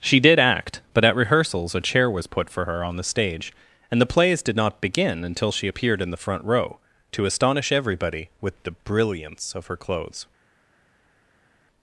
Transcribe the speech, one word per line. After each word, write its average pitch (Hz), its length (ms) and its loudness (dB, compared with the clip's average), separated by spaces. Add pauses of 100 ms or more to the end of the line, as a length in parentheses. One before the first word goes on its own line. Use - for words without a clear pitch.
She 135 160 4
did 156 200 8
act, 123 420 0 (140)
but 113 100 6
at 110 100 6
rehearsals 113 600 0
a 92 40 0
chair 127 300 2
was 92 160 -4
put - 260 -4
for 92 160 -6
her 87 180 -4
on 87 120 -4
the 90 80 -8
stage, 87 500 -4 (380)
and 120 100 2
the 123 40 6
plays 175 360 2
did 110 160 -2
not 107 260 0
begin 101 440 -2
until 87 260 -2
she 101 180 -4
appeared 101 360 -2
in 90 80 -4
the 87 60 -6
front 95 280 -6
row, 113 360 -2 (320)
to 107 120 -2
astonish 131 460 0
everybody 90 600 -2 (100)
with 98 240 -6
the 87 80 -6
brilliance 98 800 -4
of 90 140 -12
her 90 80 -6
clothes. 82 500 -6 (1600)